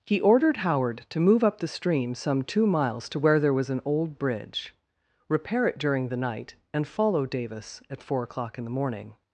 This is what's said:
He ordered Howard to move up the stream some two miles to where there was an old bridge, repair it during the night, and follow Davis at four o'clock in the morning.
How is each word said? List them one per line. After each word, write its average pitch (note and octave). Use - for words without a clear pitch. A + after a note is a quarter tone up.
He G#3
ordered B3+
Howard C3+
to -
move G#3
up G#3+
the E3
stream C3
some C3+
two G#3+
miles C#3
to D#3
where D3+
there D3
was C3
an C3
old D3+
bridge, A2+
repair G#3
it -
during C#3
the B2
night, A#2+
and D3+
follow F#3+
Davis A2+
at C3+
four C3
o'clock A#2
in A#2+
the A#2
morning. A#2